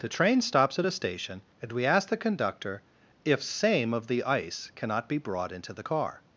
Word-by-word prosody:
The - - -5
train 255 0 +5
stops 160 - +4
at 180 - +3
a 190 - +2
station, 95 - -5 0.2
and 120 0 -10
we 125 +1 0
ask 195 +6 +5
the 225 - +1
conductor 220 -2 -3 0.4
if - - +3
same 190 - +2
of 115 -1 -3
the 125 0 0
ice - - -2
cannot 115 +1 -3
be 150 - 0
brought 90 - -4
into 90 -1 -11
the - - -12
car. - - -3
125 Hz, 210 wpm, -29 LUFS, -, 0.4 s, train